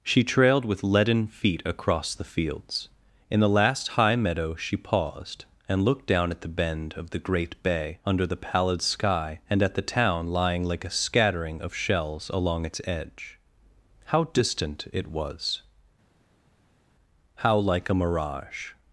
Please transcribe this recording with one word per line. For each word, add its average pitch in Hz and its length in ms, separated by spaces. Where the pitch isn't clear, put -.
She - 200
trailed 131 420
with 104 180
leaden 107 440
feet 90 360
across 85 520
the - 80
fields. - 680
In 107 100
the 107 100
last 104 400
high 113 260
meadow 82 400
she - 200
paused 76 720
and 98 160
looked 135 220
down 87 240
at 82 100
the 82 80
bend 80 480
of 82 140
the 92 80
great 87 440
bay 80 420
under 92 220
the 87 80
pallid 92 460
sky 82 580
and 101 140
at 92 120
the 98 60
town 90 460
lying 87 360
like 87 200
a 92 60
scattering 85 720
of 85 140
shells 78 580
along 85 320
its - 200
edge. - 540
How 160 200
distant 87 680
it - 160
was. 76 540
How 110 220
like 92 320
a 98 60
mirage. 80 760